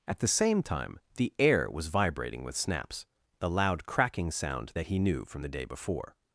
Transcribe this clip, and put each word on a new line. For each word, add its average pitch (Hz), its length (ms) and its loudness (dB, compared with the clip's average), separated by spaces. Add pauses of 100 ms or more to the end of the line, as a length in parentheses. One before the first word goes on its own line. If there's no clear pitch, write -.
At - 120 -4
the - 80 2
same 220 360 4
time, 65 360 -4 (160)
the - 220 0
air 110 320 6
was 78 180 -4
vibrating 69 560 0
with 62 120 -8
snaps, - 500 -4 (340)
the 90 100 0
loud 92 360 0
cracking 98 460 0
sound 65 420 -4
that 82 140 -4
he 95 120 0
knew 85 260 2
from 69 200 -8
the 73 60 -6
day 67 160 -6
before. - 520 -6 (180)